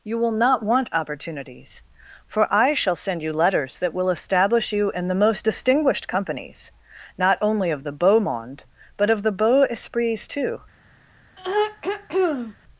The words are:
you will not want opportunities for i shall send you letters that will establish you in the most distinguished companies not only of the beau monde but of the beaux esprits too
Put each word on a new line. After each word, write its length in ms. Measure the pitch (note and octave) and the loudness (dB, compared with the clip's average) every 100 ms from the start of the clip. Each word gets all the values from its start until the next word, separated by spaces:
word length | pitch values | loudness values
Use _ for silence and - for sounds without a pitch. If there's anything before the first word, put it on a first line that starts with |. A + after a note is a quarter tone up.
you 140 | G#3 A3+ | -4 -2
will 140 | A#3 | 0
not 320 | A3 A#3+ C4 | 2 2 2
want 280 | G#3 B3 B3+ | 2 0 0
opportunities 920 | E3 D#3 D3 - D3+ B2+ B2+ C3+ - - - - - | -4 -4 -8 -8 -10 -12 -12 -10 -10 -12 -20 -20 -20
for 260 | _ G#3+ G#3+ | _ 0 2
i 220 | G#3 B3+ | 4 4
shall 220 | D4 - | 2 0
send 260 | F3 - F3 | 0 -2 -2
you 100 | D#3 | -4
letters 460 | D#3 F3 F#3 C3 - | 2 2 2 -2 -4
that 160 | F3 | -4
will 160 | E3 F#3 | -2 0
establish 640 | E3+ - F#3 G3 A#3 A3+ | 0 2 2 4 2 0
you 160 | G#3 G#3 | -2 -2
in 140 | F3+ F3+ | -2 -2
the 140 | F#3 | 2
most 240 | G#3+ G#3+ | 2 2
distinguished 640 | A3 G#3+ - C#4 D4 - - | 2 2 2 2 2 -2 -4
companies 640 | F#3+ F#3+ C3+ D#2 - - _ _ - - - | -4 -4 -8 -8 -6 -6 _ _ -20 -20 -2
not 200 | F#3 F#3+ | 0 2
only 300 | G#3+ G#3+ F3+ | 2 0 0
of 120 | C#3+ | -2
the 80 | C#3+ | -6
beau 300 | C#3+ F3+ A3 | 2 4 4
monde 440 | F#3 A#2 A#2 C#3 - _ - - | 2 -4 -8 -14 -18 _ -20 -2
but 140 | G3+ | 0
of 120 | G#3+ | 2
the 100 | G#3+ | 0
beaux 340 | F#3+ A3 C4 C#4 | 0 2 4 2
esprits 600 | A3+ - A#3 A#3 A3 - | 0 -2 -2 -2 -2 -4
too 320 | C#4+ A#3 A2+ - _ _ _ _ _ _ - F#4 G4+ G#4+ G#4 - G4+ - F#4+ F4+ C#4 A3+ - - | -2 -4 -6 -12 _ _ _ _ _ _ -14 -4 0 0 -2 -6 -6 -2 0 2 0 -6 -12 -20